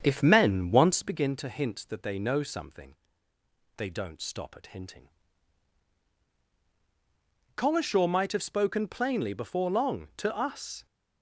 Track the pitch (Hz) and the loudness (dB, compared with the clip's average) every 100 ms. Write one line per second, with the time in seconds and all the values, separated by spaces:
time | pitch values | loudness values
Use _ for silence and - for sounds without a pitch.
0 | 143 131 143 220 143 95 90 113 170 - | 2 4 6 8 6 2 4 6 6 4
1 | - 156 139 135 135 - 135 - - 107 | -4 -2 -2 -2 -8 -4 -4 -4 -10 -8
2 | 107 98 104 143 143 - 73 - 71 69 | -4 -2 -2 -2 -2 -8 -10 -16 -20 -20
3 | _ _ _ _ _ _ _ - 104 85 | _ _ _ _ _ _ _ -8 -6 -6
4 | 92 80 - - 76 - - 92 92 - | -8 -8 -10 -10 -10 -14 -14 -12 -12 -14
5 | 64 _ _ _ _ _ _ _ _ _ | -20 _ _ _ _ _ _ _ _ _
6 | _ _ _ _ _ _ _ _ _ _ | _ _ _ _ _ _ _ _ _ _
7 | _ _ _ _ _ - 262 330 - 196 | _ _ _ _ _ -2 2 2 2 2
8 | 175 180 190 202 - 202 202 214 214 - | 4 2 0 -4 -4 0 0 0 -4 -2
9 | 254 247 110 98 - 180 180 202 277 113 | -2 0 -2 -4 -4 -2 0 0 0 -4
10 | 76 - 208 190 277 - - - _ _ | -10 -6 -4 -2 -4 -4 -14 -14 _ _
11 | _ _ | _ _